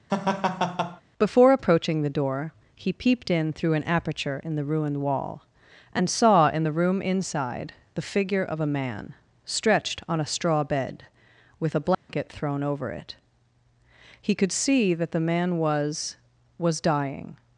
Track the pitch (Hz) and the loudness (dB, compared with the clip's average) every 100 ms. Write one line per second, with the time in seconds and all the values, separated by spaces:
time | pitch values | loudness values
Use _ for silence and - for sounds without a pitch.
0 | _ 196 233 202 190 - 175 - 175 - | _ -2 -2 0 -2 0 -4 -2 -6 -8
1 | _ _ 214 247 254 269 - 165 - 156 | _ _ 2 6 8 6 4 2 2 0
2 | 147 143 135 135 156 _ _ - 190 - | 0 0 -2 -2 -6 _ _ -8 -6 0
3 | 247 247 - 170 156 151 165 156 151 170 | 0 0 0 0 0 -2 0 0 0 -2
4 | 165 - 143 135 160 151 143 156 151 143 | -2 -6 -6 -6 -4 -4 -2 -2 -2 -2
5 | 139 135 - - _ _ - - - - | -2 -2 -4 -12 _ _ -20 -20 -8 -2
6 | 180 - 233 190 151 156 156 156 175 190 | -2 4 6 8 6 4 0 0 0 0
7 | - 190 175 160 127 - 165 - _ - | 0 -2 -2 -4 -4 -6 -10 -14 _ -10
8 | - 202 196 196 185 156 151 143 131 107 | -4 -2 0 -2 -2 -2 -2 0 -4 -6
9 | - - _ _ - - 220 185 - - | -12 -16 _ _ -8 -2 2 2 0 -10
10 | - 165 147 - 175 151 143 143 113 95 | -4 -2 -2 -2 0 0 0 -2 -4 -10
11 | - _ _ _ _ _ 160 156 147 185 | -20 _ _ _ _ _ -2 -2 0 -2
12 | - 151 - - 147 143 143 143 123 78 | -2 -6 -6 -6 -4 -2 -2 -4 -6 -8
13 | - - _ _ _ _ _ _ _ _ | -14 -20 _ _ _ _ _ _ _ _
14 | - - - 196 190 - - 269 196 165 | -20 -8 -4 0 0 0 2 2 2 0
15 | 165 170 165 170 180 170 156 151 147 156 | 0 0 0 0 0 0 0 0 -2 -4
16 | - - _ _ _ - 170 160 170 147 | -10 -12 _ _ _ -4 -2 0 0 0
17 | 139 151 - - _ | -2 -6 -12 -16 _